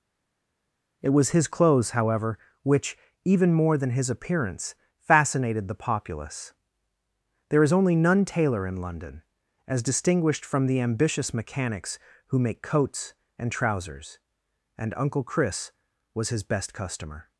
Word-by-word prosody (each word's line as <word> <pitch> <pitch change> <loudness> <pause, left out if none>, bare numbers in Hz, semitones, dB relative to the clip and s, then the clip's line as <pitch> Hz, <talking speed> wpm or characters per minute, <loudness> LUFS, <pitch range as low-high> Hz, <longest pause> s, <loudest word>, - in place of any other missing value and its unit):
It 135 - 0
was 140 -2 +5
his 165 -5 +4
clothes, 145 - +4
however, 110 -2 -1 0.2
which, 140 0 +1 0.3
even 185 -1 +5
more 160 -1 +4
than 135 -3 -2
his 130 0 -1
appearance, 125 - -4 0.2
fascinated 130 - +3
the 110 - -7
populace. 105 -10 -6 1.0
There 150 +1 +5
is 155 - +4
only 185 -2 +5
none 180 +4 +5
tailor 145 - 0
in 95 0 -7
London, 80 -4 -11 0.4
as 130 -3 -2
distinguished 160 +4 +1
from 135 -2 0
the 130 0 +1
ambitious 135 +4 0
mechanics 115 -3 -5 0.3
who 130 - 0
make 120 -4 -1
coats 145 -4 -2 0.2
and 120 0 -4
trousers, 85 - -4 0.6
and 110 -1 -6
Uncle 140 +2 -2
Chris - - -2 0.4
was 110 -1 -2
his 115 -4 -3
best 100 -3 -4
customer. 75 +1 -10
130 Hz, 135 wpm, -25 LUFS, 110-155 Hz, 1.0 s, was